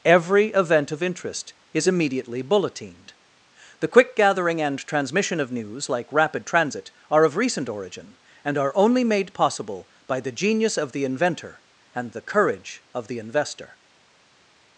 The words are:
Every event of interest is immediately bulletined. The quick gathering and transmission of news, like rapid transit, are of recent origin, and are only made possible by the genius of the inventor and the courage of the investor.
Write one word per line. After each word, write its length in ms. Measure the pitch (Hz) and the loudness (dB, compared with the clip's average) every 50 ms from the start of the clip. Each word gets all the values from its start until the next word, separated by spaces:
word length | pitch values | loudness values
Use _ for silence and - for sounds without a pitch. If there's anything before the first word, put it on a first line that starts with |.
| _ | _
Every 440 | 160 170 185 160 175 196 202 214 | 6 6 6 6 4 2 2 2
event 440 | 214 214 196 185 156 170 151 143 - | 4 2 0 2 4 4 2 2 0
of 120 | 156 143 175 | -4 -4 -4
interest 500 | 180 175 - - 107 85 - - - _ _ _ _ - | -6 -6 -6 -10 -10 -10 -10 -12 -14 _ _ _ _ -4
is 140 | 156 156 | 0 2
immediately 540 | 175 185 175 160 139 131 131 117 120 117 127 | 2 2 2 0 0 0 -4 -4 -6 -8 -8
bulletined. 720 | 131 135 202 208 170 135 - - 113 95 87 90 98 - - _ _ _ _ _ _ _ _ - - - - _ | -2 2 2 2 2 0 -6 -10 -16 -16 -18 -20 -20 -20 -20 _ _ _ _ _ _ _ _ -20 -20 -20 -8 _
The 60 | - | -6
quick 280 | 151 - 226 214 - - | 4 4 4 4 4 2
gathering 440 | - 208 196 196 190 175 170 170 160 | 2 2 4 4 2 0 -2 0 0
and 200 | 151 143 139 131 | -2 -2 -2 -4
transmission 600 | - - 156 147 139 127 143 190 196 - 190 160 | -6 -4 -2 -2 -2 0 -2 -2 -2 -2 -2 -4
of 120 | 139 120 | -4 -4
news, 380 | 123 120 110 104 107 139 - - | -6 -8 -8 -8 -10 -10 -4 -4
like 220 | 135 120 113 - | -4 -4 -4 -2
rapid 340 | 135 151 156 156 - 123 107 | 2 2 2 2 0 -8 -8
transit, 440 | - - 170 160 139 117 101 - - _ _ _ _ | 0 0 0 0 0 -4 -8 -12 -14 _ _ _ _
are 120 | 147 156 160 | 4 4 4
of 140 | 156 135 | 4 2
recent 320 | 185 247 254 - 185 135 117 | 0 -2 -2 -2 -4 -6 -6
origin, 480 | 107 104 95 90 - 92 82 - - _ _ _ _ _ _ | -6 -8 -8 -10 -12 -16 -18 -20 -20 _ _ _ _ _ _
and 140 | 143 143 | -4 -2
are 160 | 143 139 139 - | 0 -2 0 4
only 280 | 202 196 226 247 254 247 | 4 4 4 4 2 2
made 300 | 226 214 - 196 185 _ | 2 0 0 -2 -4 _
possible 560 | - 160 139 - - 120 104 101 90 - _ _ _ _ | 0 0 0 0 -4 -8 -10 -10 -12 -12 _ _ _ _
by 120 | - 131 131 | -6 -6 -4
the 120 | 123 131 | -4 -8
genius 440 | 120 - 175 208 220 220 220 214 - | -6 -2 0 0 2 2 0 0 0
of 160 | 170 151 131 | -2 -4 -4
the 140 | - 143 139 | -4 -4 -4
inventor 560 | 131 131 127 170 180 156 - - 92 - - _ _ _ _ _ _ _ | -4 0 0 0 0 0 -4 -10 -16 -18 -20 _ _ _ _ _ _ _
and 180 | 123 123 113 | -8 -8 -8
the 100 | - 110 | -10 -12
courage 600 | - - - 214 196 147 107 90 - - - - _ _ _ | -12 -2 0 2 2 2 0 -4 -8 -18 -18 -18 _ _ _
of 120 | 127 113 | -10 -8
the 120 | - 127 117 | -8 -10 -10
investor. 580 | 107 113 113 147 143 - - - - - - _ _ _ _ _ _ _ _ _ _ _ _ _ _ _ _ _ _ _ _ | -10 -4 -2 -2 -2 -2 -8 -14 -16 -18 -20 _ _ _ _ _ _ _ _ _ _ _ _ _ _ _ _ _ _ _ _